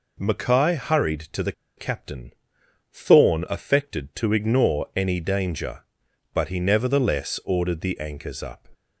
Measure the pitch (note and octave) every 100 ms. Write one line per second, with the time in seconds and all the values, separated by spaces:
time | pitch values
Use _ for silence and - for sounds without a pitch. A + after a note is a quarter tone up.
0 | _ - G2 G#2 - B2+ D#3+ D#3+ - D#3
1 | E2 D#2 - - F#2 - _ _ - A#2+
2 | - C2+ A#1+ _ _ _ _ _ _ -
3 | - D#3 A2+ D#2+ E2+ G2 - C#3+ - D#2
4 | C#2 - G#2+ G#2+ G#2+ B2+ A2 D2 D2 -
5 | F#2+ F2+ E2 G2 F#2 D#2+ C#2 - _ _
6 | _ _ _ - D#2 F#2 F2+ G#2+ A#2+ C#3
7 | A#2 C#2+ - - - F2+ F2 E2 F#2 -
8 | D2+ D2 D2+ B1+ B1+ - - - _ _